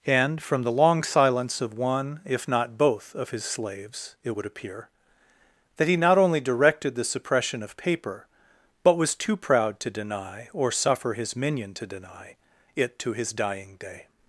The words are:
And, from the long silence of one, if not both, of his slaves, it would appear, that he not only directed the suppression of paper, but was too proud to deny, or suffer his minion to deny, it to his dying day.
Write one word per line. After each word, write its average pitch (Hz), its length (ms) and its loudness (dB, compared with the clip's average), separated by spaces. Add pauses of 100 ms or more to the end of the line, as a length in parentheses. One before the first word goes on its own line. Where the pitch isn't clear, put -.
And, 139 360 2
from 131 220 -2
the 120 80 0
long 160 320 4
silence 127 580 2
of 113 120 -6
one, 135 520 -4
if 127 220 -4
not 120 300 -2
both, 131 380 0
of - 140 -6
his 110 140 -8
slaves, 104 800 -10
it 120 80 -4
would 104 160 -6
appear, 104 440 -12 (880)
that 156 100 2
he 175 100 4
not 175 200 6
only 175 220 6
directed 131 560 4
the 120 80 -2
suppression 127 600 -2
of - 140 -14
paper, 110 500 -4 (560)
but 170 140 6
was 160 180 0
too 214 200 -2
proud 110 440 2
to 120 100 -6
deny, 104 640 -8
or 135 180 0
suffer 127 420 0
his 110 220 -6
minion 123 400 -4
to 110 100 -10
deny, 95 500 -16 (400)
it 127 240 -2
to 117 140 -4
his 107 200 -6
dying 98 460 -4
day. 90 300 -14 (200)